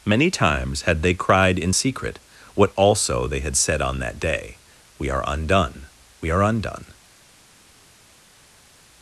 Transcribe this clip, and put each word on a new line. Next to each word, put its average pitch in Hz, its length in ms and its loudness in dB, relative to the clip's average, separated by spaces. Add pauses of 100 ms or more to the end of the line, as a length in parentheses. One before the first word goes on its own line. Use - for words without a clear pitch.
Many 127 260 4
times 69 520 -2
had 82 200 0
they 90 100 2
cried 92 460 4
in 90 140 0
secret - 480 -4 (360)
what 101 200 4
also 95 520 2
they 67 140 -4
had 67 140 -6
said 76 260 0
on 67 180 -4
that 60 200 -8
day, - 400 -6 (380)
"We 71 120 -6
are 65 180 -4
undone 78 640 -2 (320)
we 80 100 -2
are 92 120 2
undone!" 107 500 -4 (2000)